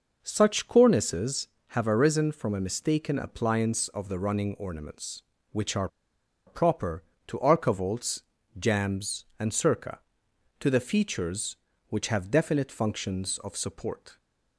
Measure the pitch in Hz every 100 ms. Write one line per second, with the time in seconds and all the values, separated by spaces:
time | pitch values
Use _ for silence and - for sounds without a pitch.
0 | _ _ - - 208 - - 240 240 139
1 | - - 120 143 - _ _ 123 110 107
2 | 151 151 156 - 113 101 92 - - 156
3 | - 143 - - 113 113 113 110 - 104
4 | 95 90 101 104 101 - 98 80 76 -
5 | - - _ _ _ 104 101 107 95 _
6 | _ _ _ _ _ - 170 156 90 80
7 | _ _ - 117 131 165 131 95 92 117
8 | - - _ _ _ 98 113 104 98 98
9 | 101 - - _ 107 - 160 120 - -
10 | _ _ _ _ _ _ 143 127 - 208
11 | 208 - 82 101 - - _ _ _ 107
12 | - 107 92 147 - 147 131 - 107 -
13 | - 95 95 - 101 - - - 110 -
14 | - - _ _ _